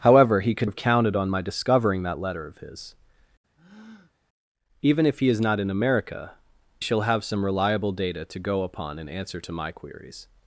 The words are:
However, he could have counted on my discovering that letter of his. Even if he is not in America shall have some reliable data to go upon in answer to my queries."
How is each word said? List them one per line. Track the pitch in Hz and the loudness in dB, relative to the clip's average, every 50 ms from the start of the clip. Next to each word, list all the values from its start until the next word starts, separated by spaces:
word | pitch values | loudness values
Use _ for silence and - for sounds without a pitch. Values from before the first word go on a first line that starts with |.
However, | - 120 127 139 135 113 107 98 | 8 10 10 10 8 8 4 2
he | 95 117 110 | 2 0 0
could | - 123 | 0 -2
have | 104 95 | -2 -2
counted | - - 120 120 120 117 110 98 | -2 0 2 4 4 4 2 2
on | 98 95 95 | 2 0 0
my | 95 95 | 0 -2
discovering | 90 - - - - - 127 131 113 104 95 95 | -4 -4 -8 -4 0 2 2 4 4 2 0 0
that | 90 87 82 71 | -2 -4 -4 -4
letter | 95 95 87 82 76 | -6 -6 -6 -8 -10
of | 76 - - | -12 -14 -16
his. | - - 67 - - - - _ _ _ _ _ _ _ _ _ _ _ _ 147 165 185 202 214 220 220 220 202 180 _ _ _ _ _ _ _ _ _ _ _ _ _ _ _ | -18 -16 -16 -16 -18 -20 -20 _ _ _ _ _ _ _ _ _ _ _ _ _ _ -20 -20 -20 -20 -20 -20 -20 _ _ _ _ _ _ _ _ _ _ _ _ _ _ _ _
Even | - 143 147 156 160 | 0 2 2 4 2
if | 147 135 - | 2 2 2
he | 135 127 | 2 2
is | 117 107 | 2 2
not | 113 110 107 101 | 2 0 0 0
in | 101 98 | 0 -2
America | 95 101 113 131 131 110 - - - - 73 - - _ _ _ _ _ _ _ _ _ | -2 0 0 2 0 0 -2 -4 -12 -12 -14 -14 -18 _ _ _ _ _ _ _ _ _
shall | - - 117 107 | -4 -2 -2 0
have | 101 117 117 110 - | 0 0 -2 -2 -2
some | - 110 101 98 | -4 -4 -2 -2
reliable | 98 95 95 95 104 107 104 101 101 95 | 0 0 0 0 0 0 0 -2 -4 -4
data | 95 95 90 85 82 80 | -4 -4 -4 -4 -8 -12
to | _ - 95 | _ -12 -8
go | 90 101 101 95 95 | -6 -4 -2 -2 -4
upon | 90 - - 85 73 73 80 | -6 -8 -10 -10 -10 -10 -10
in | 82 | -12
answer | 73 78 92 98 - - 87 | -10 -10 -10 -10 -10 -12 -12
to | - - | -10 -10
my | 85 82 78 80 | -8 -8 -8 -8
queries." | 78 - - 71 - - - - - - - _ _ _ _ | -10 -12 -18 -16 -16 -18 -18 -18 -20 -20 -20 _ _ _ _